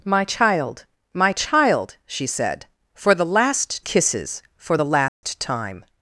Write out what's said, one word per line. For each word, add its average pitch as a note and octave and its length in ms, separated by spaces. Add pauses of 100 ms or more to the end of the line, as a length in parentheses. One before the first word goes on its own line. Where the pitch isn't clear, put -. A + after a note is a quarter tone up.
"My G3 220
child, E3+ 600 (280)
my F#3+ 200
child!" G3 720
she - 200
said. G#2 400 (300)
"For G3+ 180
the F3 120
last A3+ 600
kisses - 600 (140)
for - 200
the D3+ 100
last C#3+ 540
time! G#2 460 (160)